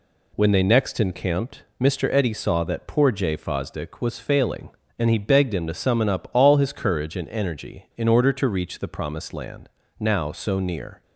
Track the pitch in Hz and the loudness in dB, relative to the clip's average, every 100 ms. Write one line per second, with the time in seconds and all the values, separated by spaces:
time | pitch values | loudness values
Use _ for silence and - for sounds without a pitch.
0 | _ _ _ - 104 98 95 120 - - | _ _ _ 0 4 4 6 4 4 -2
1 | 98 - 92 87 113 - _ _ 139 - | -2 0 -2 -2 -4 -10 _ _ 0 2
2 | 131 139 127 110 - 85 85 82 - - | 0 2 0 -2 0 0 0 -4 -4 2
3 | 143 98 87 78 - 69 69 78 80 - | 2 2 -2 -2 -2 -4 -4 -8 -10 -4
4 | 120 - - 143 107 - - _ _ - | -6 -4 -2 0 0 -4 -10 _ _ -2
5 | 117 113 104 139 139 98 82 82 131 117 | 2 2 4 2 4 0 -2 -2 -2 0
6 | 107 95 - 120 139 143 139 - 107 78 | 0 -2 0 4 6 6 0 -2 -2 -2
7 | 78 92 78 110 95 78 - - _ - | -2 -6 -6 -4 -4 -4 -10 -14 _ -2
8 | 113 117 127 131 131 95 90 - 95 - | 2 4 4 2 0 0 -4 -6 -8 -4
9 | 76 76 - 78 58 50 - _ _ _ | -6 -6 -8 -8 -8 -12 -18 _ _ _
10 | 110 101 78 - - 95 92 80 53 - | -2 0 -2 -4 -4 -2 -2 -4 -8 -16
11 | _ | _